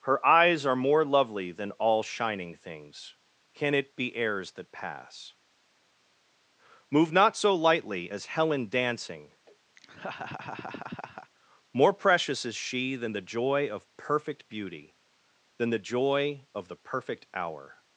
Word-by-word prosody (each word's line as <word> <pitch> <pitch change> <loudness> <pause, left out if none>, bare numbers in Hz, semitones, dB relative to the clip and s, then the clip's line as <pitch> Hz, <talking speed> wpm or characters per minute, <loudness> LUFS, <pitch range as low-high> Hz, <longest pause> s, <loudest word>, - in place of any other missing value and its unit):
Her 135 +1 0
eyes 170 -3 +7
are 130 -2 +3
more 145 +5 +3
lovely 115 -10 +1
than 100 +4 -8
all 110 0 +2
shining 100 -6 -5
things; 75 -1 -16 0.4
can 145 -1 0
it 140 0 -1
be 125 -2 -4
airs 105 -6 -3
that - - -16
pass, - - -12 1.6
move 155 +3 +4
not 195 +5 +6
so 205 -1 +4
lightly 160 - +1
as 100 -2 -9
Helen 150 -8 0
dancing; 115 - -3 2.4
more - - +6
precious 175 - +2
is 115 -4 -6
she 130 +1 -3
than 120 -3 -6
the 100 - -5
joy 130 +9 -1
of - - -10
perfect 150 0 -4
beauty, 95 - -12 0.6
than 120 0 -1
the 115 - 0
joy 140 +6 -1
of 100 -3 -10
the - - -13
perfect - - -8
hour. - - -9
125 Hz, 130 wpm, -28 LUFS, 105-145 Hz, 2.4 s, eyes